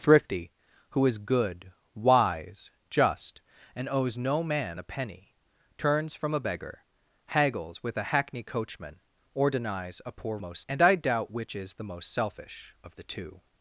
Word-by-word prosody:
Thrifty, 120 - +6 0.4
who 135 - +3
is 120 -5 +3
good, 100 -5 -1 0.2
wise, 105 -9 +3 0.2
just, - - +2 0.4
and 125 +2 -5
owes 130 -4 0
no 135 +5 +1
man 145 - -2
a 90 - -9
penny, 100 -5 -8 0.4
turns 150 +1 +2
from 150 0 -3
a 150 - +2
beggar, - - -6 0.4
haggles 125 - +1
with 115 -2 -4
a 105 - -1
hackney 140 -1 0
coachman, 115 0 -7 0.3
or 140 +1 +3
denies 100 -9 -4
a - - -8
poor 110 -1 -6
most, 90 -4 -3
and 135 +4 -2
I 180 +3 +10
doubt 130 -11 0
which 115 0 -6
is 95 -1 -7
the 110 - -11
most 90 -4 -3
selfish - - -3
of - - -18
the - - -15
two. - - -9
120 Hz, 165 wpm, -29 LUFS, 95-140 Hz, 0.4 s, I